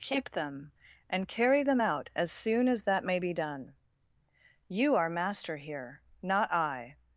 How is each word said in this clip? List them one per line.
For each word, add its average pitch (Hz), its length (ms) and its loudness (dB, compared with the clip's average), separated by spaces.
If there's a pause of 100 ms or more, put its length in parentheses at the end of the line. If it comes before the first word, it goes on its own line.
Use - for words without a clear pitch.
Keep 269 300 -2
them, 147 400 -6 (380)
and 185 180 -2
carry 262 340 4
them 269 200 4
out 165 360 0
as 175 160 2
soon 247 380 2
as 233 140 0
that 196 200 2
may 185 160 0
be 175 160 -2
done. 151 400 -6 (960)
You 254 260 2
are 165 160 2
master 170 460 -4
here, 143 460 -10 (200)
not 190 300 0
I." 139 460 -2 (180)